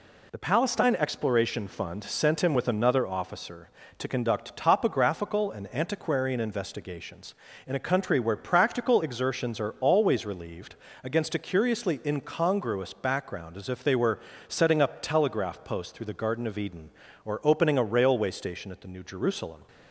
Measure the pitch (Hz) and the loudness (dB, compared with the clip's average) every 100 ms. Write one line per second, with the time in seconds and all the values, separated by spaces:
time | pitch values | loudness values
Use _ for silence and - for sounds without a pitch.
0 | - - - - - 202 254 - 247 208 | -20 -20 -16 -10 2 2 2 2 2 4
1 | 151 - 143 120 117 120 98 - 90 92 | 0 0 2 4 2 -2 -6 -6 -6 -6
2 | - - 151 160 175 131 120 107 120 131 | -8 0 2 4 2 2 0 2 4 2
3 | 104 92 90 95 - 85 85 - - - | 0 -2 -4 -8 -12 -14 -18 -20 -20 -10
4 | - 127 117 104 - - 165 185 220 139 | -4 0 2 0 -2 0 4 4 2 2
5 | 127 160 202 208 208 107 98 123 170 202 | 2 2 -2 -2 -2 -4 -6 -4 -4 -4
6 | - 135 131 123 110 101 95 - 92 87 | -2 0 0 -2 -2 -4 -6 -10 -10 -12
7 | - 90 - - - - - 131 - 185 | -12 -16 -20 -20 -20 -20 -6 -6 0 0
8 | - 151 113 107 - 175 226 - 247 233 | 2 2 2 -2 2 2 4 0 2 2
9 | 156 117 131 131 123 110 107 - 131 190 | 2 -2 -2 -2 -6 -4 -6 0 4 4
10 | 208 120 107 92 85 85 - - - - | 4 2 0 -8 -8 -12 -14 -18 -20 -14
11 | 131 151 156 160 - 185 240 233 - 143 | -2 -2 0 -6 0 0 2 0 0 -2
12 | 147 147 - - 170 202 131 98 90 - | -2 -4 -4 -2 0 0 -2 -4 -6 -4
13 | 131 135 - 90 82 90 101 127 147 127 | -2 -2 -4 -10 -8 -10 -6 -2 2 4
14 | 117 107 - - - - 165 156 139 - | 2 0 -8 -20 -12 0 4 4 2 0
15 | - 156 147 110 92 - - 104 87 - | 0 2 2 0 -4 -4 -6 -6 -6 -8
16 | 107 98 110 113 117 101 101 85 78 - | -8 -4 -2 -2 -4 -4 -6 -6 -16 -20
17 | - - 110 104 147 156 156 143 110 120 | -20 -14 -6 0 4 4 4 2 2 4
18 | 131 120 101 - 92 87 98 92 95 92 | 4 4 0 -2 -8 -8 -10 -12 -12 -12
19 | 90 92 147 190 85 78 - - - | -12 -2 -2 -2 -10 -12 -20 -20 -20